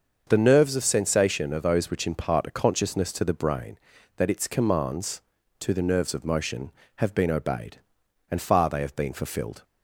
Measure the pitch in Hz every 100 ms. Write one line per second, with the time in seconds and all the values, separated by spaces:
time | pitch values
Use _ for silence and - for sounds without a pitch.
0 | _ _ _ 107 113 139 147 135 - 110
1 | 98 107 98 - 73 76 85 85 82 85
2 | - 82 - 80 - - 117 92 101 98
3 | 90 - 90 80 78 67 57 - _ -
4 | _ _ 92 92 - - 113 85 67 76
5 | 98 - _ _ _ _ - 92 90 90
6 | 82 73 78 80 - 60 67 _ _ -
7 | 104 - 87 80 73 62 55 - _ _
8 | _ _ _ 87 - 95 80 73 71 -
9 | 71 65 71 - 57 50 _ _